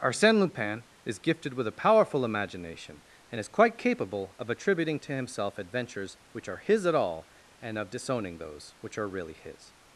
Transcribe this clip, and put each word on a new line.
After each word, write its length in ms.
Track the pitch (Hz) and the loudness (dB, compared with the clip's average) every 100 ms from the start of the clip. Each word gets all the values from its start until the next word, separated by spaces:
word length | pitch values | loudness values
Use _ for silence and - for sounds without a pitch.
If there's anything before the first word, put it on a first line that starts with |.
Arsène 380 | 131 - 214 220 | 0 6 6 6
Lupin 440 | 180 - 104 107 - - | 4 0 -4 -4 -10 -12
is 140 | - 110 | -8 -2
gifted 340 | 160 160 147 | 0 0 -2
with 140 | 127 110 | -4 -4
a 40 | |
powerful 540 | - 196 220 202 143 | 2 6 6 6 2
imagination 760 | 120 107 98 92 85 82 - 73 - - - | 0 -2 -4 -6 -10 -12 -14 -18 -20 -20 -10
and 80 | 117 | -8
is 120 | 104 | -4
quite 280 | - 233 226 | 4 4 4
capable 560 | 247 214 98 101 95 - | -2 0 -2 -4 -6 -8
of 100 | 113 | -6
attributing 480 | 117 - 175 156 147 | -2 0 2 0 -2
to 140 | - | -4
himself 460 | 135 127 - 101 - | -6 -6 -4 -4 -4
adventures 600 | 90 123 117 104 95 - - | -6 -6 -6 -8 -10 -12 -14
which 160 | 113 - | -12 -10
are 100 | 92 | -8
his 260 | - 220 | 2 2
at 100 | 175 | 4
all 320 | 156 98 80 - - - - | 4 2 -2 -10 -20 -20 -14
and 160 | 117 110 | -6 -4
of 100 | 101 | -4
disowning 480 | 120 - 123 95 82 | -6 -2 -2 -2 -8
those 380 | 80 76 - - | -12 -12 -18 -14
which 180 | 110 - | -10 -6
are 100 | 104 | -4
really 240 | 95 82 | -4 -8
his. 400 | 78 80 73 - - - | -12 -16 -18 -20 -20 -20